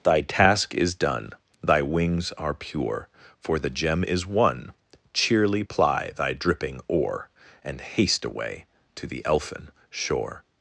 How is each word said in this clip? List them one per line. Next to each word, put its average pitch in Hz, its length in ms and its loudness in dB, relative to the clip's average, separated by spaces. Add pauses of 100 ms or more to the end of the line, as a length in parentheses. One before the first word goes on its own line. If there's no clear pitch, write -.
thy 80 180 6
task 98 520 4
is 87 220 0
done, 64 360 -2 (320)
Thy 76 200 4
wings 85 560 0
are 76 160 -4
pure, 58 520 -6 (320)
for 80 200 -2
the 73 100 -2
gem 80 340 0
is 87 220 -2
won 98 480 0 (400)
Cheerly 104 500 2
ply - 560 2
thy 67 160 -2
dripping 69 540 -2
oar, 55 420 -2 (360)
And 67 160 -8
haste - 420 0
away 53 440 -8 (280)
to - 120 -10
the 58 180 -10
elfin 78 460 0 (180)
shore. - 540 -4 (180)